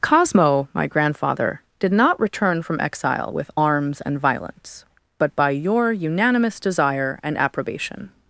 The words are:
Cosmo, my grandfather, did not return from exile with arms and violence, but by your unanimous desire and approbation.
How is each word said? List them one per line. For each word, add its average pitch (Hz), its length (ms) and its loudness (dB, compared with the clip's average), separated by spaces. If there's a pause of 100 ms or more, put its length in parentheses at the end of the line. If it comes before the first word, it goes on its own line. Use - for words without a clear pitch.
Cosmo, 160 720 4
my 151 140 0
grandfather, 147 720 -2 (180)
did 190 140 0
not 254 260 2
return 185 440 0
from 160 160 -4
exile - 520 -4
with 147 260 -6
arms 147 460 0
and 143 180 -4
violence, - 640 -4 (340)
but 147 160 0
by 143 160 2
your 208 420 0
unanimous 220 680 0
desire 139 640 0
and 151 140 -2
approbation. - 760 -6 (180)